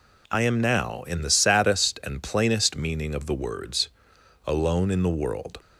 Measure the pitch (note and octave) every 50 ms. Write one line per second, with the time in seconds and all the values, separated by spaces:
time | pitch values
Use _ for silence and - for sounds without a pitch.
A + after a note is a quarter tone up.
0 | _ _ _ _ _ - - A2 A#2 A#2+ A#2 A#2 A2+ A#2+ B2 F#2+ B1 A1+ A1+ -
1 | - - E2+ E2 D2+ C#2 - - - G#2 G2+ G#2 G#2 G#2 G2+ F#2+ - - - -
2 | - - C2+ C#2 - - - G#2+ A2+ A2+ A2+ A2 G#2+ - - - D#2 E2 D#2+ D#2
3 | D2+ D2+ D2+ C#2+ D2+ D2+ D2+ C2+ C2 A#1 G#1+ G1+ G1+ - - - - - _ _
4 | _ _ _ _ _ - _ _ _ - D2+ D#2 D#2+ E2 E2 F2 F#2 G2 F#2+ F2+
5 | F2+ F2+ E2 D2+ D2 B1 G#1 G1+ G1+ - - - _ _ _